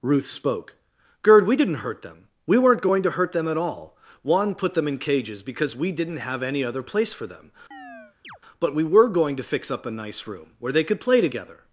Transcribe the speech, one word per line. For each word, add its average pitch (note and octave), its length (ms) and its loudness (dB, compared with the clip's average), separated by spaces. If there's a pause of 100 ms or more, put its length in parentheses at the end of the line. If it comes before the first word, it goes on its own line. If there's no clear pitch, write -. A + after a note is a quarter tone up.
Ruth C#3 220 2
spoke. - 480 -6 (480)
"Gerd, G#3+ 240 10
we A3 100 4
didn't E3+ 300 0
hurt A2+ 160 -8
them. E2 240 -20 (200)
We F3+ 100 4
weren't B3 240 6
going F#3+ 220 2
to F#3 80 0
hurt E3+ 220 -2
them E3 140 -2
at D#3 120 -2
all. A#2 400 -8 (240)
Juan F#3+ 320 0
put F#3 180 -4
them D#3 160 0
in C#3 80 -4
cages A#2+ 460 -4
because B2 340 -6
we E3+ 160 -4
didn't E3 260 -6
have B2+ 240 -8
any C3+ 220 -4
other B2 180 -6
place G#3+ 300 -4
for - 140 -10
them, D#2+ 260 -20 (1040)
but D3+ 160 -4
we D3+ 80 -2
were G3 260 6
going D#3+ 280 0
to C3 80 -8
fix - 260 -4
up B2+ 160 -6
a A#2 60 -6
nice G#2+ 340 -8
room, F2+ 320 -14
where B2 140 -6
they D3+ 120 2
could G3 160 -2
play B3 200 2
together..." A#2 400 -4 (120)